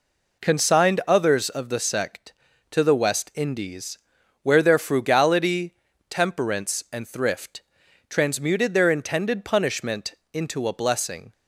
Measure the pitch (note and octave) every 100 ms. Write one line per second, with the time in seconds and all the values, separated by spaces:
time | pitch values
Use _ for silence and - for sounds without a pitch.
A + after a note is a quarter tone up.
0 | _ _ _ _ - D#3 - D#3+ F#3 F#3+
1 | - F#3+ E3 C3+ - C#3 B2 A#2+ - G#2+
2 | F#2+ - - _ _ _ _ - D3+ C3+
3 | A2 G#2 - - D3 A#2+ F#2+ F2+ - -
4 | _ _ _ _ C#3 D3+ E3 D#3+ - C3+
5 | A#2+ B2+ D3+ F3 F3 F3 F3 _ _ _
6 | _ - F3+ F3+ A#2 G2+ G2 - - A#2+
7 | A2+ C3 B2+ F2+ - - _ _ _ _
8 | _ - D3 C3+ D3 F#3+ A#3 F#3 F3 D#3
9 | - D#3+ G#3 A3 - G#3+ D#3 - A#2 G#2+
10 | - _ _ D#3 D#3+ C#3+ A2+ - A#2+ A#2+
11 | - F2 G2 _